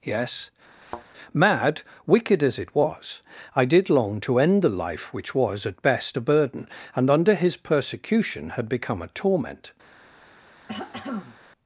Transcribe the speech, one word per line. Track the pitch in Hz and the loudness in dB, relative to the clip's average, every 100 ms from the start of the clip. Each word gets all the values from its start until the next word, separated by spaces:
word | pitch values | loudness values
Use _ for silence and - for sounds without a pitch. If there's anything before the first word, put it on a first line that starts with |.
Yes, | - 107 123 - - _ - - - - - - - | -4 -4 -4 -8 -14 _ -20 -20 -16 -16 -16 -20 -6
mad, | 143 196 143 123 156 - - - | 2 4 4 0 -2 -14 -14 2
wicked | 220 233 185 | 2 4 2
as | 143 107 | 2 0
it | 92 | -4
was, | 143 143 - - - _ - - | 0 0 -2 -16 -18 _ -20 -6
I | 139 127 | 0 4
did | 170 190 | 4 4
long | 143 104 107 | 2 2 -4
to | - 123 | 0 2
end | 151 202 | 4 4
the | 170 | 2
life | 92 87 78 - | -2 -6 -8 -10
which | 104 - | -10 -4
was, | 135 113 104 | -2 -2 -2
at | 107 92 | -8 -2
best, | 143 117 - 135 | 0 0 -2 -4
a | |
burden, | 120 151 143 - - - - - | 0 2 2 -4 -14 -18 -8 0
and | 131 | 4
under | 147 175 | 4 4
his | 185 175 - | 4 0 -2
persecution | - 147 127 117 - 226 - - 76 | 0 0 0 -10 0 0 0 -6 -8
had | - 113 | -6 -4
become | 127 - 101 | -6 -4 -6
a | 82 | -6
torment. | - 196 185 117 73 - _ - - - - - - - - - 208 - - - 220 131 117 - _ | -4 0 0 -4 -10 -20 _ -20 -20 -20 -20 -20 -20 -20 -20 -16 -14 -12 -12 -8 -10 -10 -20 -20 _